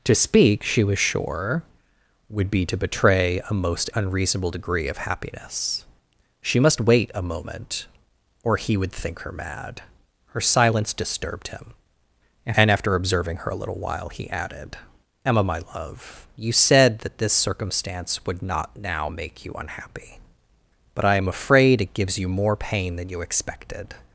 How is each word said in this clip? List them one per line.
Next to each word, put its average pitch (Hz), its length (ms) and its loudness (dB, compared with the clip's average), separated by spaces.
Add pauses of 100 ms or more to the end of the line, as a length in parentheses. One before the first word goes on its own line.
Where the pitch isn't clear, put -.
To 113 100 6
speak, 123 480 6
she - 200 2
was 98 160 2
sure 98 640 -2 (680)
would 101 220 -2
be 95 140 2
to - 120 -4
betray 95 720 2
a - 40 -2
most 87 400 -2
unreasonable 92 580 -2
degree 85 360 -4
of - 120 -6
happiness. - 840 -6 (580)
She - 200 2
must 151 200 4
wait 113 320 4
a 95 120 -6
moment, - 640 -8 (560)
or 110 120 4
he 107 220 0
would 92 140 0
think - 280 -8
her - 120 -10
mad. - 500 -10 (460)
Her - 120 -6
silence 113 540 4
disturbed - 540 -6
him; - 260 -14 (720)
and 107 240 4
after 101 240 2
observing 90 440 0
her - 120 -6
a 98 80 -6
little 98 200 -6
while, 87 300 -6
he - 220 -10
added, - 480 -8 (480)
"Emma, 113 180 4
my 85 160 -2 (140)
love, - 520 -12 (120)
you 117 160 -2
said 131 460 6
that - 180 -10
this 107 160 0
circumstance - 920 -4
would 90 160 -6
not 90 320 -4
now 80 360 -4
make 80 360 -10
you - 100 -10
unhappy; - 680 -12 (720)
but - 100 -2
I 101 120 6
am 95 120 2
afraid 131 540 6
it - 160 -4
gives 98 220 -2
you 92 80 -2
more 101 280 2
pain 92 420 -4
than 90 120 -8
you 87 140 -6
expected. - 720 -8 (200)